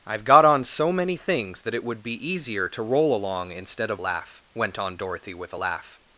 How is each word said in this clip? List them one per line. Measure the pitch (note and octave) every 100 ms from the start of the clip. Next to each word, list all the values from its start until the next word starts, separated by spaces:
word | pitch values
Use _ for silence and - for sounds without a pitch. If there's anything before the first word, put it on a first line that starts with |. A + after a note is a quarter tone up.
"I've | - G#2+
got | A2 C#3+
on | D#3 C#3+
so | B2+ - D#3
many | F#3 F3+
things | F3 - D#3+ F#2+ F2+
that | A2+
it | A2+
would | A#2 A2+
be | A2+ A#2 D3+
easier | F#3 B2+ G2+ F2+
to | -
roll | A2+ C3+ D#3
along | A2+ G2 F#2 F2+
instead | F2 F#2+ - A2
of | G2+
laugh," | F#2 E2+ - - _
went | A2+ G#2+ G2+
on | G2 F2+
Dorothy | F#2+ F2 -
with | F2 F2
a |
laugh. | F#2 F#2 E2+ - - _